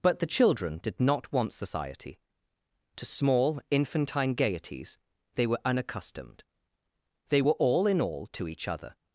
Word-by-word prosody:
But 180 -1 +3
the 170 - 0
children 110 - +3
did - - -6
not 140 +3 +2
want 120 -6 0
society. 70 -3 -6 0.8
To - - -3
small 140 +2 +3
infantine 140 -1 +1
gaieties 90 -8 -3 0.4
they 120 -1 +2
were 120 +1 0
unaccustomed. 125 - -4 0.9
They 140 -1 +5
were 145 +2 +5
all 160 +8 +3
in 195 -4 +3
all 105 - -3
to 90 - -6
each 80 - -7
other. - - -7
130 Hz, 145 wpm, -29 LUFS, 110-145 Hz, 0.9 s, They